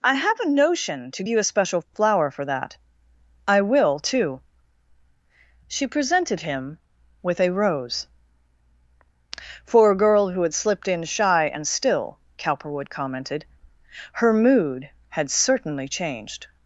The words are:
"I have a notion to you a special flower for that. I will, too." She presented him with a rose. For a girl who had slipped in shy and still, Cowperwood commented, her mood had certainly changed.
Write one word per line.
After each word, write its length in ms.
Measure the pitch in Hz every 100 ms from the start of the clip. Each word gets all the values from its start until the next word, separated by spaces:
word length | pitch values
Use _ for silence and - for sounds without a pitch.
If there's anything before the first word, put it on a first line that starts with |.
"I 120 | 254
have 240 | 269 359 453
a 100 | 381
notion 640 | 285 302 349 - 143 123
to 120 | - 190
you 100 | 226
a 60 |
special 380 | 202 - 190 175 -
flower 360 | - 214 202 147
for 120 | -
that. 320 | 139 131 - - _ _ _ _ _ _ -
I 140 | 202
will, 400 | 202 277 180 143
too." 400 | - 254 165 131 _ _ _ _ _ _ _ _ _ _ _ _ _
She 180 | - 269
presented 540 | 294 262 359 349 196
him 380 | 160 135 131 160 _ _ _ _
with 160 | 175 175
a 100 | 180
rose. 580 | 185 208 147 120 - - _ _ _ _ _ _ _ _ _ _ _ _ - - -
For 260 | - 233 214
a 40 | 190
girl 320 | 214 208 196
who 140 | 180
had 120 | 170
slipped 340 | - 214 196 -
in 160 | 175
shy 400 | 165 - 202 170 151
and 200 | - 151
still, 500 | - 262 160 101 - _ -
Cowperwood 540 | 165 139 151 143 139
commented, 540 | - 135 131 135 151 - _ - _ _ - -
her 180 | - 233
mood 580 | 220 233 262 156 131 143 _ _
had 200 | - 143
certainly 560 | - - 262 160 143 135
changed. 640 | - 170 120 104 - - _